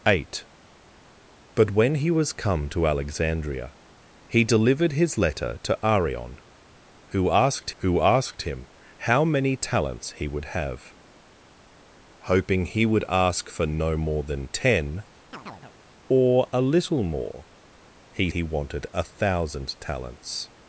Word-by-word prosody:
Eight, - - +1 1.1
But 110 -1 +5
when 110 +7 +4
he 155 +2 0
was 160 -2 +2
come 85 - -2
to 80 +1 0
Alexandria, 75 0 -3 0.5
he 115 - +5
delivered 125 +9 +4
his 165 +3 +2
letter - - -1
to - - 0
Arion, 90 - 0 0.7
who 95 -2 +1
asked 135 0 +2
who 90 -2 +1
asked 130 +1 +2
him 65 -3 -8 0.3
how 125 +7 +4
many 135 -4 +1
talents - - -2
he 75 - -6
would 75 +1 -7
have 70 -7 -7 1.3
hoping 95 0 +2
he 110 +1 +2
would 110 -1 +2
ask 90 -1 +2
for - - -2
no 80 +1 -1
more 75 -1 -2
than 70 -2 -7
ten, 75 +8 +1 1.0
or 130 -1 +5
a 125 - +2
little 160 - +2
more; 80 -5 -6 0.6
he 90 -3 0
he 85 +1 -3
wanted 75 -3 -5
a - - -1
thousand 80 - -3
talents. - - -8
95 Hz, 130 wpm, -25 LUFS, 75-125 Hz, 1.3 s, But